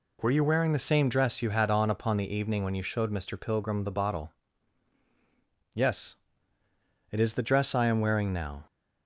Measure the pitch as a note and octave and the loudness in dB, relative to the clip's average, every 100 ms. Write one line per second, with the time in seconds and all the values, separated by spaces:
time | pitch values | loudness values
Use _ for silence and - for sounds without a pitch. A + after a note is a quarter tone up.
0 | _ _ A#2 D3 D3 D#3+ D#3+ D3 - D3+ | _ _ 0 2 2 2 2 0 2 2
1 | C#3 C3 B2+ - A2+ G#2+ G#2+ G#2+ G#2+ G#2 | 4 2 0 0 -2 0 2 2 2 0
2 | A#2 G#2 G2 G#2 G#2 G#2 F#2+ F#2+ F#2 - | 0 0 0 -2 -2 -2 0 -2 -4 -2
3 | A2 G#2 - G2 - A2 G#2 G#2 G2+ G2 | -2 -2 -6 -8 -2 -2 0 -2 -2 -2
4 | G2+ F#2 D#2+ _ _ _ _ _ _ _ | -2 -2 -8 _ _ _ _ _ _ _
5 | _ _ _ _ _ _ _ G#2+ B2+ A2 | _ _ _ _ _ _ _ -2 0 0
6 | - - _ _ _ _ _ _ _ _ | -8 -12 _ _ _ _ _ _ _ _
7 | _ G#2+ A2+ - A#2 C3+ C#3 B2+ A#2+ A2+ | _ 0 0 0 0 0 2 2 2 2
8 | G#2+ G#2+ G2+ F2+ D2+ C#2+ - _ _ _ | 2 2 0 -2 -4 -10 -16 _ _ _